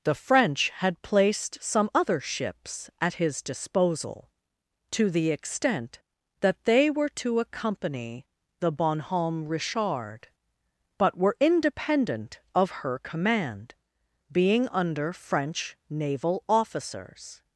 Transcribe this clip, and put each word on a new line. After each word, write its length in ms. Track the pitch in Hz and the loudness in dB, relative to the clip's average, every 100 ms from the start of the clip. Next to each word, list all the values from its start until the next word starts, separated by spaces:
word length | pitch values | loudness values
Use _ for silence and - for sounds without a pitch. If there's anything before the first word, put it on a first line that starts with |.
The 120 | - | -2
French 560 | 147 - 262 214 139 - | -2 4 4 4 0 -4
had 300 | - 185 170 | 0 -2 -2
placed 580 | - 208 202 214 - - | 0 4 4 0 -8 -10
some 260 | - 220 208 | 0 0 2
other 260 | 311 359 170 | 2 2 -2
ships 720 | - - 117 - - - - _ | -4 -4 -6 -6 -14 -14 -14 _
at 160 | 175 | -2
his 280 | - 165 135 | 0 -2 -2
disposal 880 | - 127 - 196 180 160 110 - _ _ _ _ _ _ _ | -8 -10 -2 2 2 2 -8 -12 _ _ _ _ _ _ _
to 180 | - 208 | 0 2
the 220 | 165 160 | 2 0
extent 680 | 147 - - 285 175 117 - _ _ _ _ | -2 -6 -2 -2 -2 -6 -14 _ _ _ _
that 240 | 190 185 | 0 0
they 260 | - 233 302 | 2 4 4
were 180 | 294 294 | 0 -4
to 300 | - 247 233 | -4 -2 -2
accompany 880 | 226 - 220 190 170 131 117 117 _ _ _ _ | -4 -4 -4 -4 -6 -6 -8 -12 _ _ _ _
the 120 | 170 | -4
Bonhomme 760 | 151 160 156 143 185 165 165 151 | 0 0 0 -2 -2 0 -4 -4
Richard, 800 | 160 - 233 208 139 107 110 - _ _ _ _ _ _ _ | -6 -4 -2 -2 -4 -6 -14 -20 _ _ _ _ _ _ _
but 180 | 190 175 | 2 4
were 200 | 190 - | 0 4
independent 1000 | 302 349 302 - - 302 208 110 107 - _ | 4 4 2 -2 0 2 2 -2 -8 -16 _
of 320 | 180 185 - | 2 2 -2
her 140 | 139 127 | -6 -6
command, 760 | - 165 190 226 143 101 113 - _ _ _ _ _ | -6 -2 0 0 -2 -8 -14 -20 _ _ _ _ _
being 380 | 156 185 226 254 | 2 4 4 2
under 440 | 185 175 147 151 | 0 -2 -2 -4
French 640 | 180 - 165 143 165 - - _ | -8 -2 -2 -2 -6 -10 -14 _
naval 540 | 151 147 139 170 185 - | -4 -2 -2 -2 -2 2
officers. 960 | 220 220 151 - - 92 - - - _ | 2 2 -6 -8 -12 -14 -18 -20 -20 _